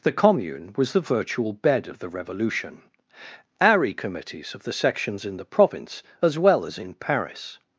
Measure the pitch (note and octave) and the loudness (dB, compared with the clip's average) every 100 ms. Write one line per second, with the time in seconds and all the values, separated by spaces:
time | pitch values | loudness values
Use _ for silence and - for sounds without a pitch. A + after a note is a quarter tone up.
0 | D#3+ C3 G#3+ F3 E2+ C#2 F2 G#2 C3 F#3+ | 0 4 4 4 -2 -8 -8 -2 0 0
1 | D#3+ A#2+ F#2+ - A2 G#2+ - B2+ E2+ - | 0 -2 0 -2 -4 0 2 2 -2 -10
2 | F2 F2+ E2+ F#2+ A2+ - D#2+ - _ _ | -8 -8 -8 -2 -2 -2 -8 -16 _ _
3 | _ - - - _ _ G3 G#3 B2 - | _ -20 -20 -20 _ _ 4 6 2 -2
4 | - E2+ - E2 - - - - C#3 - | -6 -6 -10 -14 -14 -10 -8 0 0 0
5 | - G2+ G#2 F#2 - - G3 C#2+ - - | -6 -4 -8 -8 -4 4 4 4 -12 -16
6 | - _ E3+ D3+ F#3+ D3+ D#2+ D#2 D2+ - | -18 _ 0 4 4 4 0 -8 -12 -8
7 | - C3+ E2 - - - _ | -2 -2 -2 -10 -18 -18 _